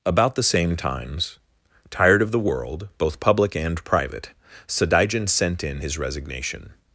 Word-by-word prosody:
About - - +3
the - - -2
same 85 0 +3
times, 65 +1 -5 0.5
tired 95 +3 +6
of 110 0 -2
the 120 - +2
world, 105 - -4
both 80 0 -2
public 105 -2 +3
and 85 +2 -4
private, - - -2 0.4
Sadaijin 105 0 +2
sent 90 0 +2
in 70 -2 -6
his 70 +1 -5
resignation. 70 -3 -7
85 Hz, 145 wpm, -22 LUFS, 75-100 Hz, 0.5 s, tired